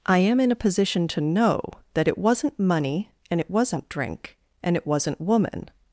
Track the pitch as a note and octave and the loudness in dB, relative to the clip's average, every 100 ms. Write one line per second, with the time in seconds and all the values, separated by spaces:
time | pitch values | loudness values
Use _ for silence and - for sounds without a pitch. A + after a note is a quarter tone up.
0 | - F#3 F#3+ B3 B3+ A#3+ G#3 F3+ G3 F3+ | 2 4 4 4 2 2 0 0 0 0
1 | E3+ - D3+ F#3 A3+ - - - _ - | -2 -2 0 2 2 0 -6 -14 _ 0
2 | D#3 - G3+ A#3+ D4 - F#3+ E3 C#3 D#3 | 0 2 0 2 -2 0 0 2 0 -4
3 | G#3 _ _ E3+ - G3+ B3 D#3+ - C#3+ | -8 _ _ -4 0 -2 -2 -4 -6 -8
4 | A2 E2 - _ _ _ F3 F3 - D3 | -8 -8 -14 _ _ _ -2 -2 0 -2
5 | D#3 - E3+ A3+ F3+ - - _ _ | -2 -4 0 0 0 -4 -14 _ _